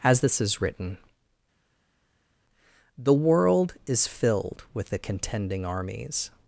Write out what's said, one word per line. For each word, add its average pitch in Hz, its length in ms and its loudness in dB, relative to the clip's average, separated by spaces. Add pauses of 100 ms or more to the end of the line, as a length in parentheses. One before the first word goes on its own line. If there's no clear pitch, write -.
As 127 180 4
this - 220 0
is 104 200 -2
written, 92 380 -4 (2000)
the 135 160 4
world 175 600 4 (120)
is 127 220 -2
filled - 560 -2 (100)
with 107 180 -6
the 98 100 -4
contending 98 680 -6
armies. 98 640 -8 (180)